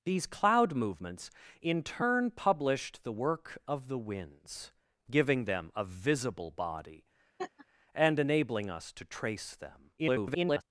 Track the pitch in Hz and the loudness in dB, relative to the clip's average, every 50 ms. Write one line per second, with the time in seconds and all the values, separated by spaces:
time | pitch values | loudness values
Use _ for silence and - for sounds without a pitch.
0 | _ 180 185 180 - - - - - 208 226 240 240 190 147 127 117 104 92 - | _ 0 0 0 -2 -4 -2 2 4 6 6 6 4 4 2 0 0 -2 -2 -6
1 | 92 87 90 87 - - _ - - - - _ - 165 165 170 151 - - - | -8 -10 -10 -10 -14 -18 _ -20 -20 -20 -20 _ -2 -2 0 0 -2 -6 -4 -2
2 | 240 240 247 247 247 240 - - - 196 190 151 143 135 135 135 - - - - | 0 2 2 2 0 -2 -4 2 4 4 4 4 4 2 2 0 -2 -10 -14 -10
3 | _ 123 110 104 127 151 165 156 _ - - - _ - 143 139 131 127 135 127 | _ -8 -4 -2 0 0 0 -2 _ -16 -16 -12 _ -6 -6 -6 -4 -6 -6 -6
4 | 110 104 101 98 87 71 71 71 _ - - - - - _ _ _ _ _ _ | -4 -4 -6 -6 -6 -10 -14 -20 _ -16 -14 -14 -14 -16 _ _ _ _ _ _
5 | _ - 120 147 143 131 139 127 117 101 95 90 80 85 _ 107 101 92 90 92 | _ 2 4 4 6 6 4 2 2 0 -2 -2 -2 -6 _ -4 -4 -4 -6 -2
6 | 92 139 151 135 123 127 90 - 87 80 78 - 90 85 80 78 - 80 80 78 | 2 2 2 2 0 -4 -4 -4 -10 -8 -4 -4 -4 -2 -2 -6 -8 -12 -18 -20
7 | _ _ _ _ _ _ _ _ 370 - _ _ - _ _ _ _ _ _ - | _ _ _ _ _ _ _ _ -10 -10 _ _ -20 _ _ _ _ _ _ 4
8 | 156 160 156 143 143 139 151 156 151 - 120 107 104 98 87 80 - - - - | 4 4 4 4 2 4 4 2 2 2 -2 -4 -2 -4 -8 -8 -10 -14 -16 -18
9 | 87 _ - - - 113 110 98 - - - _ - 71 - - - _ _ - | -18 _ -10 -6 -4 -4 -4 -6 -10 -14 -14 _ -16 -16 -16 -20 -20 _ _ -2
10 | 156 143 127 113 101 110 135 170 175 175 143 147 - _ | 2 2 2 2 0 -2 0 0 2 2 0 0 -2 _